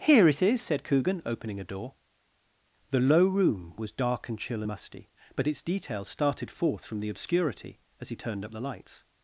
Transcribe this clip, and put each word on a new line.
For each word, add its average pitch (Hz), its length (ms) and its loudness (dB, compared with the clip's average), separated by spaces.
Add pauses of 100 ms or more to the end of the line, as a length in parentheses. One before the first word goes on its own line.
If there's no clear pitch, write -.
"Here 240 260 8
it 147 140 4
is," 226 220 4
said 147 200 -2
Coogan, 151 440 0
opening 107 320 -4
a 98 40 -6
door. 98 300 -8 (960)
The 131 100 2
low 151 280 6
room 123 500 0
was 110 140 -6
dark 123 380 -2
and 113 100 -6
chill 110 260 -4
musty, 104 440 -10 (260)
but 117 120 0
its 151 140 -4
details 131 460 -4
started 143 420 -2
forth 135 360 -2
from 104 160 -6
the 107 80 -4
obscurity 110 720 -4 (180)
as - 80 -12
he 120 80 -8
turned 101 300 -6
up 110 80 -12
the 110 80 -10
lights. 123 440 -10 (200)